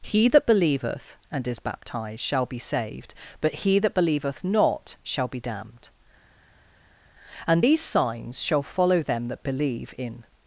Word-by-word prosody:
He 215 Hz, +3 st, +3 dB
that 295 Hz, +2 st, +6 dB
believeth 170 Hz, -, +1 dB, 0.2 s
and 130 Hz, -4 st, -4 dB
is 120 Hz, -2 st, -1 dB
baptized 110 Hz, +2 st, -7 dB
shall 130 Hz, -3 st, +1 dB
be 125 Hz, -, -9 dB
saved; 115 Hz, -2 st, -1 dB, 0.3 s
but 155 Hz, +5 st, -2 dB
he 195 Hz, 0 st, +5 dB
that 215 Hz, 0 st, 0 dB
believeth 155 Hz, -3 st, 0 dB
not 210 Hz, +3 st, +1 dB
shall 130 Hz, -3 st, -2 dB
be 125 Hz, -1 st, -9 dB
damned. 115 Hz, 0 st, -10 dB, 1.6 s
And 165 Hz, +4 st, +4 dB
these 310 Hz, +5 st, +6 dB
signs 120 Hz, -, +2 dB
shall 150 Hz, -4 st, +2 dB
follow 180 Hz, +2 st, +2 dB
them 120 Hz, -3 st, -3 dB
that 125 Hz, -, -8 dB
believe; 135 Hz, -3 st, -4 dB
in 120 Hz, -2 st, -9 dB
140 Hz, 150 wpm, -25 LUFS, 120-180 Hz, 1.6 s, that